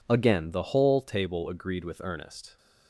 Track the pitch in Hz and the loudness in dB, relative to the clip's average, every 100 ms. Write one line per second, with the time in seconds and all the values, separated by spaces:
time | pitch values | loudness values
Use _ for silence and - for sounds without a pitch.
0 | - 120 117 95 80 90 87 135 139 135 | 2 4 4 2 0 -6 0 2 4 2
1 | - 98 92 87 82 90 92 90 85 - | 0 -2 -2 -4 -6 -6 -4 -4 -6 -8
2 | 92 82 - - - _ _ _ | -8 -8 -10 -18 -20 _ _ _